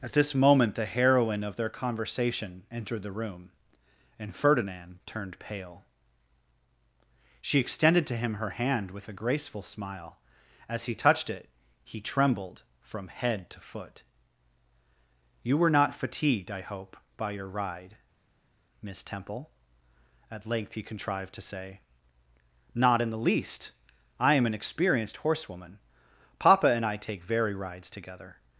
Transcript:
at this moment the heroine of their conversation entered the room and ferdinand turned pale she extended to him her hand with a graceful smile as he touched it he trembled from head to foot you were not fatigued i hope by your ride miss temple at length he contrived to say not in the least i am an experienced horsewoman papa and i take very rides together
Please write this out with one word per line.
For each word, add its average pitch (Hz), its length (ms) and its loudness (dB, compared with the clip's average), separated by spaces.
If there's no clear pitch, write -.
at 120 100 -10
this 147 200 4
moment 135 420 6
the 110 100 -2
heroine 123 580 4
of 104 120 -6
their 113 140 -2
conversation 110 1000 -4
entered 113 320 -6
the 101 80 -6
room 95 400 -8
and 104 160 -8
ferdinand 95 720 2
turned 98 320 -8
pale 92 460 -10
she - 180 2
extended 160 480 4
to 120 100 -4
him 113 180 -2
her 101 160 -4
hand 113 400 -2
with 98 180 -12
a 107 60 -12
graceful 113 480 -4
smile 95 560 -10
as 117 160 -4
he 117 100 -4
touched - 360 4
it 95 180 -10
he 110 200 -10
trembled 107 640 0
from 98 260 -10
head 110 400 -4
to - 120 -16
foot - 420 -14
you 127 140 2
were 170 140 4
not 143 240 6
fatigued 123 580 -2
i 95 80 -6
hope 95 380 -10
by 107 140 -4
your 98 180 -8
ride 92 480 -6
miss 98 220 -10
temple 104 460 -8
at 107 140 -12
length 110 300 -4
he 107 80 -6
contrived 98 500 -6
to 101 80 -12
say 95 400 -10
not 120 280 6
in 117 80 0
the 110 80 -4
least 123 540 0
i 143 140 6
am 127 100 6
an 110 80 2
experienced 127 640 0
horsewoman 95 640 -4
papa 180 280 8
and 117 180 4
i 107 100 0
take 98 280 -8
very 107 300 0
rides 92 360 -8
together 92 480 -14